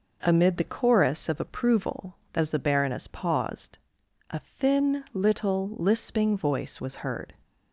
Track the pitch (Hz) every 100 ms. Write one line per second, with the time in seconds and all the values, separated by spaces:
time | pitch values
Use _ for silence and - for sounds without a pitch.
0 | _ _ 175 170 180 170 - - 240 233
1 | 135 156 - 151 - - 240 220 - -
2 | 185 - _ - 156 147 147 143 139 120
3 | - - 180 147 113 - - - _ _
4 | _ _ _ - - - 269 277 285 277
5 | 269 190 208 208 202 190 196 - 175 226
6 | - 220 214 202 147 131 120 - 131 -
7 | 139 120 - - _ _ _